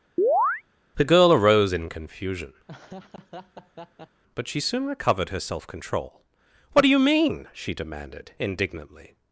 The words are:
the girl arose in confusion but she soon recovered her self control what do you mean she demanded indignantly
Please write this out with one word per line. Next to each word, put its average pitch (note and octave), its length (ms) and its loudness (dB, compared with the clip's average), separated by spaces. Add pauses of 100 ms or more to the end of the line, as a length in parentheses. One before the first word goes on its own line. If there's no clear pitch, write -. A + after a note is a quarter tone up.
(960)
the D3 80 0
girl F3 260 8
arose G#2+ 440 6
in E2 160 -6
confusion E2 640 -10 (1800)
but - 140 -8
she D3 120 -6
soon C4 280 -4
recovered G#2 420 -2
her F#2 100 -6
self - 280 -8
control - 560 -8 (480)
what C#4+ 100 4
do C#4 60 2
you C#4 100 4
mean C#4 560 0
she - 220 -8
demanded D2 640 -12
indignantly F2 760 -6 (160)